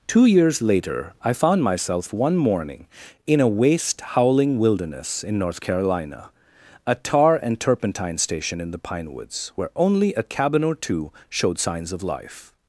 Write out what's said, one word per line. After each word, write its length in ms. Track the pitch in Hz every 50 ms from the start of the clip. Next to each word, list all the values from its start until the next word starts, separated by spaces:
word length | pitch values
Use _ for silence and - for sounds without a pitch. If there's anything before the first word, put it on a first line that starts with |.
| _
Two 180 | - - 226 254
years 360 | 240 202 180 165 165 147 -
later 520 | 117 110 101 90 85 82 65 62 69 - - _ -
I 100 | 117
found 300 | 123 - - 160 190 190 143
myself 500 | 101 92 90 - - 90 90 90 - -
one 220 | 104 127 151 180
morning 520 | 180 147 117 98 87 78 73 67 73 87 _ _ - - - - _ _
in 140 | - 151 147
a 80 | 131
waste, 540 | 117 104 104 123 143 160 165 - - - -
howling 560 | - - - 127 123 127 135 135 139 143 135
wilderness 680 | 113 110 110 104 87 87 78 71 65 76 - - - -
in 140 | 101 107
North 220 | 101 95 87 85 -
Carolina 720 | - - 92 90 98 95 92 87 80 73 69 58 - - _ _ _ _ _ _ - - - - _
a 100 | 123 127
tar 400 | - _ - - 147 147 160 165
and 240 | 151 - 120 113 110
turpentine 580 | - 135 123 - - 101 92 - 98 87 82
station 420 | 80 - - 87 78 - - 87 87
in 120 | 85 85
the 60 | 82
pine 360 | 82 - - 95 87 82 78 67
woods, 380 | 60 55 - - - - - _
where 160 | - 90 - _
only 360 | - 170 196 202 196 208 202 -
a 100 | - 113
cabin 400 | _ - - 139 143 147 151 156
or 100 | 160 160
two 380 | - - - 98 80 76 76 _ - - _
showed 300 | - - - 95 85 -
signs 320 | - 101 85 82 82 82
of 100 | 92 85
life. 500 | 95 90 73 62 52 - - - - - _ _ _